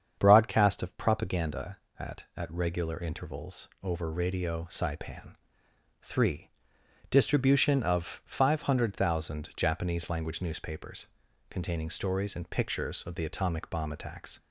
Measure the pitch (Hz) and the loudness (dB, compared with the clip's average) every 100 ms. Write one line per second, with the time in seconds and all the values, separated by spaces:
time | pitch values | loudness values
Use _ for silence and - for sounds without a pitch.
0 | _ _ 101 110 110 113 104 - - - | _ _ 8 8 8 4 4 4 -4 -2
1 | - 110 95 90 82 65 92 95 _ - | 0 2 0 -2 -2 -4 -8 -12 _ -10
2 | - - - - 85 85 85 87 82 80 | -8 -8 -14 -8 -6 -2 -2 0 -2 -2
3 | 85 78 80 71 80 - - _ 95 85 | -4 -4 -6 -8 -8 -10 -14 _ -4 -2
4 | 82 87 90 92 87 82 80 - 82 71 | -2 0 0 0 -2 -2 -2 0 0 -4
5 | - 67 - - _ _ _ _ _ _ | -8 -10 -14 -20 _ _ _ _ _ _
6 | - - 110 76 - _ _ _ _ _ | -6 2 2 0 -12 _ _ _ _ _
7 | - 139 - 143 131 139 - 139 90 87 | 2 4 4 4 4 4 4 2 2 0
8 | - - - - 135 156 - 131 113 - | -2 -12 -12 2 2 2 0 2 0 2
9 | 92 82 78 76 76 - 80 82 90 85 | 0 2 -2 -6 -6 -2 0 0 0 -2
10 | - 82 80 - 87 80 - 78 - - | -2 -2 -2 -4 -4 -4 -6 -8 -8 -12
11 | - _ _ _ _ 95 90 82 80 - | -14 _ _ _ _ -6 -2 -2 -2 -2
12 | 95 95 101 - 90 - 113 - 71 - | 0 0 -2 -4 -4 -2 -2 -2 -4 -4
13 | - 87 78 - 92 80 - 82 78 73 | -6 -6 -6 -2 -2 -2 -4 -4 -4 -6
14 | 73 - - - _ | -8 -10 -8 -10 _